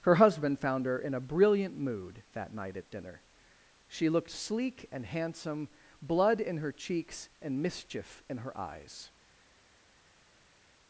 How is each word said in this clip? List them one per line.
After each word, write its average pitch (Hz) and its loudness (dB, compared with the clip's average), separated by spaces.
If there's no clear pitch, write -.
Her 175 8
husband 151 6
found 131 0
her 127 0
in 143 -4
a 127 -2
brilliant 190 4
mood 113 -4
that 98 -8
night 95 -8
at 90 -12
dinner. 90 -12
She - 0
looked 165 2
sleek - -4
and 127 -8
handsome, 156 -6
blood 190 4
in 185 -2
her 147 -2
cheeks - -6
and 139 -2
mischief - -6
in 131 -6
her 120 -10
eyes. 78 -12